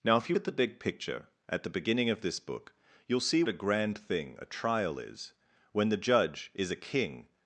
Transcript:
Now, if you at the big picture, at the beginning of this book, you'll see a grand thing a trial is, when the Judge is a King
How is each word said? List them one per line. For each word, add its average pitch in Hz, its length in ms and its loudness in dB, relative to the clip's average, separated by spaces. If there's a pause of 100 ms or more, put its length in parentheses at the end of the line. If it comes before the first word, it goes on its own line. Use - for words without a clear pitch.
Now, 113 140 6
if 113 120 0
you 175 60 2
at 180 100 0
the 190 60 -2
big 123 280 0
picture, - 480 -6 (220)
at 90 140 -2
the - 60 -6
beginning 113 400 0
of 107 120 0
this 85 180 -2
book, - 340 -10 (340)
you'll 123 140 2
see 165 260 2
a 104 60 -2
grand 104 440 0
thing 71 400 -4
a - 80 -12
trial 101 540 -2
is, 53 320 -14 (400)
when 107 180 2
the 107 80 2
Judge 95 560 2
is 92 160 -2
a 87 60 -2
King 71 520 -4 (180)